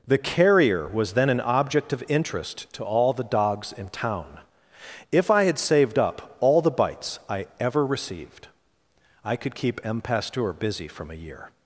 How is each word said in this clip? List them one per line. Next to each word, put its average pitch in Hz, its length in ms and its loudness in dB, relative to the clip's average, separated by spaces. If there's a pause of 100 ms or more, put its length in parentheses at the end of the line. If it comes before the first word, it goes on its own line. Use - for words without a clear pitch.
The 135 100 4
carrier 135 680 4
was 101 260 -2
then 131 160 4
an 123 100 2
object 139 540 0
of 123 160 -6
interest - 640 -4
to - 100 -10
all 117 300 2
the 123 100 -4
dogs 104 500 0
in 95 160 -10
town. 85 500 -6 (720)
If 180 180 4
I 208 140 6
had 170 160 2
saved 139 400 4
up - 400 -2
all 143 220 6
the 160 100 2
bites 104 480 -4 (100)
I 98 180 -6 (120)
ever 127 260 0
received, 98 640 -8 (760)
I 107 120 -2
could 131 200 -8
keep 123 300 -2
M. 110 160 -2
Pasteur 110 520 -4
busy 92 340 -4
from 78 240 -12
a 82 40 -12
year. 80 360 -14 (140)